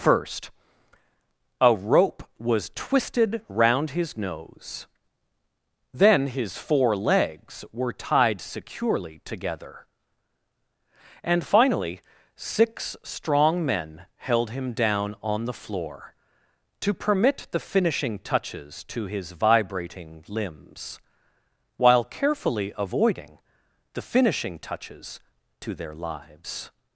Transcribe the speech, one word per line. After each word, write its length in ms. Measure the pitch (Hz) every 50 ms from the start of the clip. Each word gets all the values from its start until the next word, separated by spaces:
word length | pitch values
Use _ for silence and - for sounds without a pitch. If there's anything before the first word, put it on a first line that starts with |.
| - 160
First, 400 | 120 87 71 - - - - - _ _ _ _ _ _ _ _ _ _ _ _ _ _ _ _ _ _ _ _ _ _ 131 123
a 60 | 117
rope 480 | 95 98 107 131 165 196 165 - - - _ _ _
was 320 | 117 117 117 107 95 - -
twisted 680 | - - - - 269 - - - 240 226 202 208 220 -
round 440 | - 98 107 113 117 120 135 156 143
his 260 | 131 170 170 156 -
nose, 720 | 113 104 95 82 78 80 - - - - - - - - _ _ _ _ _ _ _ _ _ _ _ _ _ _ _ _ _ _ _ _ _ -
then 320 | 127 185 214 196 143 135
his 320 | 135 117 135 117 95 -
four 380 | - - - 156 139 131 117 107
legs 680 | 98 101 131 185 196 120 82 80 78 - - - - - -
were 220 | - 113 127 123 113
tied 480 | - - - 156 139 123 113 110 92
securely 800 | - - - 110 - - - - 233 240 185 110 87 82 80 76 _
together, 600 | - 117 92 95 90 82 78 82 69 71 - - _ _ _ _ _ _ _ _ _ _ _ _ _ _ _ _ _ _ _ _ _ _ _ - - - - -
and 220 | - 175 175 156
finally 560 | - - 214 262 277 196 110 92 85 90 95 _ _ _ _ _ _ _
six 640 | _ - - - - 226 233 - - - - - - _
strong 600 | - - - - 170 143 143 147 156 170 180 165
men 440 | 139 107 90 80 80 78 85 90 _ _
held 340 | _ - - 123 117 120 110
him 240 | 117 135 131 127 113
down 400 | 123 117 110 104 101 104 104 104 _
on 240 | - 110 107 107 113
the 160 | 117 123 -
floor 540 | - - 104 92 82 76 71 - - - _ _ _ _ _ _ _ _ _ _ _ _ _ _
to 160 | - 196 202
permit 500 | - - - 202 190 208 269 277 - - -
the 140 | - 156 -
finishing 520 | - - 196 180 170 147 - - 123 107
touches 640 | 98 _ - 135 120 - - - 82 71 73 73 - -
to 200 | - - 120 107
his 280 | 92 101 101 90 78 87
vibrating 920 | 80 110 110 113 117 104 87 95 92 87 85 - 92 85 80 80 80 80
limbs, 720 | - 104 110 107 90 78 71 80 82 - - - - - - _ _ _ _ _ _ _ _ _ _ _ _ _ _ _
while 260 | - 127 123 123 123 117
carefully 680 | _ - - 277 285 302 - - 160 120 107 101 98 -
avoiding 640 | - 101 90 110 143 214 240 185 - 76 73 76 _ _ _ _ _ _ _ _ _ _ _ _
the 80 | 131
finishing 560 | - - - 254 262 214 - - - 101 87
touches 640 | 80 - - 87 - - - 80 76 76 - - - _ _ _ _ _ _ _ _
to 160 | - 110 95
their 180 | 80 85 78 78
lives. 800 | 80 85 82 78 76 - 78 76 78 - - - - - - _ _ _ _ _